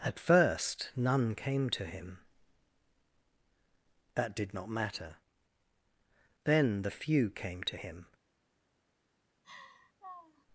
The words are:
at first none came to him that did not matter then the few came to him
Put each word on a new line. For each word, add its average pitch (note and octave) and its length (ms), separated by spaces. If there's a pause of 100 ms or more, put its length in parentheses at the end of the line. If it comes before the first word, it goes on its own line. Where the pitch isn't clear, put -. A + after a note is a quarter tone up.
at - 160
first - 760
none B2+ 400
came C3+ 360
to - 140
him F2+ 340 (2000)
that A#2 200
did G2+ 180
not G2 160
matter G#2+ 480 (1300)
then C3 380
the G2+ 80
few C#3 400
came F2+ 340
to - 140
him F2 320 (2500)